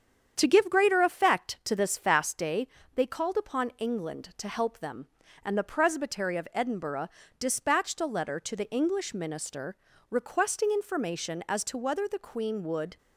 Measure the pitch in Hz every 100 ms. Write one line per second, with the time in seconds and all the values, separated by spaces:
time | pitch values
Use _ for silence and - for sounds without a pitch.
0 | _ _ _ - 294 381 403 381 403 370
1 | 359 - 381 196 - - - 202 196 -
2 | 196 156 - - 160 175 254 - - -
3 | 262 - 330 392 415 262 247 - 226 233
4 | 160 139 131 - 208 214 233 - 151 120
5 | 156 _ _ - 202 202 196 - 330 311
6 | 277 - 190 175 165 226 254 208 160 139
7 | 160 - - _ 254 - - 311 381 -
8 | 320 202 151 147 - 185 208 240 320 392
9 | - 196 160 156 - 139 139 - _ _
10 | _ 233 - - 415 - 415 415 - 359
11 | 180 170 - 165 - 208 - 254 254 302
12 | 403 - - 233 220 220 165 160 160 -
13 | _